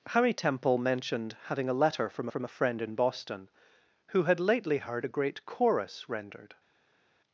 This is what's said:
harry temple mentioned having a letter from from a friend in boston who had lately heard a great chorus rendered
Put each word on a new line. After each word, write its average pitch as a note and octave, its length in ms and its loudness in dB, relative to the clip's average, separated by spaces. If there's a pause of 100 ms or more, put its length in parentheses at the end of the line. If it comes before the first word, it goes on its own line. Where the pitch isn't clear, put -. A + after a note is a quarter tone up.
harry A#3+ 260 4
temple C3 440 2
mentioned B2 580 -2 (100)
having C3 240 -2
a C3 40 0
letter C3 360 2
from - 180 -6
from B2 180 -6
a B2 60 -6
friend A#2+ 320 0
in A2 140 -4
boston A2+ 540 -2 (600)
who F#3 160 2
had F3 160 4
lately F3+ 380 2
heard A#2+ 260 -4
a C3 40 -4
great C#3 380 -4
chorus E3 640 0
rendered G#2 460 -8 (800)